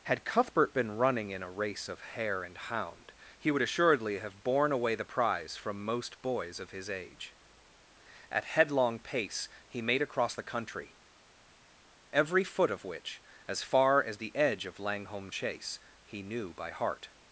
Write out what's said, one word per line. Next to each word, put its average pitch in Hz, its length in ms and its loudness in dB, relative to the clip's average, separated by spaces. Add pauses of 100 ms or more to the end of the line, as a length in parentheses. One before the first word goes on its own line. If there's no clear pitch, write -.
Had 123 200 0
Cuthbert 196 480 4
been 113 200 0
running 117 360 2
in 95 140 -6
a 90 80 -8
race 101 360 -2
of 92 140 -8
hare 101 420 -4
and 87 140 -12
hound, - 560 -6 (240)
he 151 140 0
would 143 100 2
assuredly 120 560 4
have 98 260 -8
borne 139 280 4
away 120 240 2
the 107 100 -6
prize 98 500 0
from 101 300 -6
most 117 380 -4
boys 95 360 -2
of 95 120 -10
his 95 180 -8
age. 90 480 -8 (960)
At 107 140 -2
headlong 139 520 2
pace - 500 -6 (220)
he 120 120 -6
made 120 200 2
across 131 340 0
the 110 100 -8
country, 110 520 -6 (1160)
every 156 320 4
foot 170 280 2
of 95 120 -6
which, - 380 -8 (260)
as 98 140 -4
far 135 400 6
as 107 160 -6
the 110 180 -10
edge 120 300 2
of 90 140 -10
Langholm 101 500 -4
Chase, - 480 -6 (260)
he 101 200 -10
knew 101 300 -6
by 85 180 -8
heart. - 380 -4 (220)